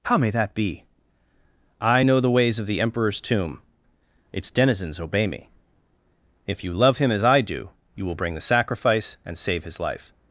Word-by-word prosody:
"How 245 - +3
may 115 -7 +1
that 110 -2 -2
be?" 100 -8 -4 0.9
"I 120 +3 +4
know 130 0 +5
the 125 -1 +2
ways 120 -2 +3
of 110 - -4
the 105 -1 -2
Emperor's 110 -2 -1
Tomb. 95 - -3 0.7
Its - - -5
denizens 95 - +1
obey 100 +6 -1
me! - - -10 1.0
If - - -6
you 90 -1 -6
love 125 +5 +5
him 135 -5 +2
as 105 +1 -1
I 130 +3 +7
do 100 - -8 0.3
you 95 - -7
will 85 -2 -5
bring 85 -1 -4
the 80 - -9
sacrifice 115 -2 +1
and 85 -1 -6
save 85 -3 -1
his - - -7
life." - - -7
110 Hz, 185 wpm, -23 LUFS, 95-120 Hz, 1.0 s, I